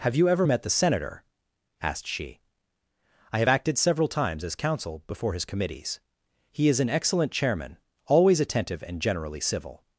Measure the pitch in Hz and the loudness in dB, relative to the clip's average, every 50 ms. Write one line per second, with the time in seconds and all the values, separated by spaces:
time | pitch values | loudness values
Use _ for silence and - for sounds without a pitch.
0 | - 127 120 147 175 175 180 170 185 151 127 117 - 107 - - 180 175 127 85 | 0 0 2 4 4 4 4 4 4 4 2 2 0 -2 0 2 2 2 2 0
1 | 73 57 50 - _ _ _ _ _ _ _ _ _ _ _ _ - 78 73 - | -2 -6 -10 -14 _ _ _ _ _ _ _ _ _ _ _ _ -4 -4 -4 -4
2 | - - - - 78 65 60 _ _ _ _ _ _ _ _ _ _ _ _ _ | -10 -10 -8 -8 -8 -12 -12 _ _ _ _ _ _ _ _ _ _ _ _ _
3 | _ _ _ _ _ _ - 110 113 127 131 135 _ 160 139 - - 175 165 156 | _ _ _ _ _ _ -2 0 2 4 2 2 _ -2 -2 2 0 0 2 2
4 | 160 147 - 151 135 92 80 78 87 85 - - - 156 160 123 - 82 80 78 | 0 0 0 -2 -2 -2 -2 -4 -6 -8 -6 -4 -4 -4 -4 -4 -6 -10 -10 -10
5 | _ - 104 - - 107 87 90 - - - 101 101 82 73 - - - - - | _ -12 -8 -4 -4 -4 -2 -4 -6 -6 -4 -4 -4 -4 -4 -10 -10 -10 -10 -10
6 | _ _ _ _ _ _ _ _ _ _ _ - 147 151 135 117 135 117 127 165 | _ _ _ _ _ _ _ _ _ _ _ 2 2 2 4 4 2 0 0 -2
7 | - - - 180 160 127 - - 143 127 107 82 69 67 76 - _ _ _ _ | 0 0 0 0 0 0 -2 -2 0 0 0 -2 -4 -10 -14 -18 _ _ _ _
8 | _ - 139 165 180 196 185 151 147 - - 120 - - 90 80 - 82 87 82 | _ 4 6 6 8 6 6 4 2 0 0 -2 -2 -2 -6 -6 -6 -8 -8 -2
9 | - 110 98 85 78 76 76 73 - - 113 85 71 69 62 - _ _ _ | 0 0 0 0 -4 -6 -6 -6 -4 -4 -4 -4 -6 -10 -16 -16 _ _ _